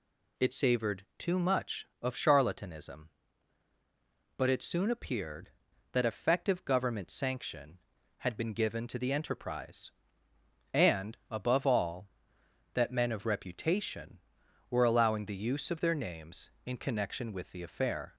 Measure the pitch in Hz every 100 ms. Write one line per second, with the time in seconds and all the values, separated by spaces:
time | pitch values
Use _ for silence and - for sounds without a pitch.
0 | _ _ _ _ 127 - 127 120 110 98
1 | - _ - 180 175 175 - - - _
2 | 123 - 165 143 120 - 95 80 - 73
3 | 80 _ _ _ _ _ _ _ _ _
4 | _ _ _ - 131 131 - 170 208 240
5 | - 117 80 76 - _ _ _ _ 127
6 | 123 - - 170 - 185 - 131 123 110
7 | 90 - 131 131 - 73 71 92 _ _
8 | _ _ 127 110 113 107 110 113 - 120
9 | 127 139 156 - - 76 73 - - _
10 | _ _ _ _ _ _ _ 139 175 101
11 | 101 - _ 110 120 135 135 120 85 90
12 | 98 _ _ _ _ _ _ - 120 123
13 | 120 110 113 104 95 - 156 202 - -
14 | 87 - _ _ _ _ _ 123 120 117
15 | 113 107 104 98 110 143 - 165 165 160
16 | 101 82 80 - - _ - 127 - 110
17 | 101 - 120 95 - 90 85 - 131 80
18 | 73